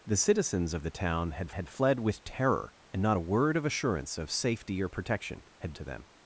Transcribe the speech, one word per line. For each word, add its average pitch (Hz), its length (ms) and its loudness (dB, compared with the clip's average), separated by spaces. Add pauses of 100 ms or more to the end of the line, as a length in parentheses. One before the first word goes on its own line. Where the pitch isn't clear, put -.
The 104 140 2
citizens 98 560 2
of 82 80 -2
the 80 80 -4
town 85 420 0
had 85 200 -6
had 90 200 -8
fled 131 320 2
with 110 240 0
terror, 120 500 0 (180)
and 95 80 -2
not 104 180 4
a 90 40 2
word 120 380 2
of 151 80 -2
assurance 92 500 0
of 80 140 -6
safety 107 520 -2
or 92 60 0
protection - 560 -4 (160)
had 82 140 -6
to 80 80 -12
them. 64 240 -10 (180)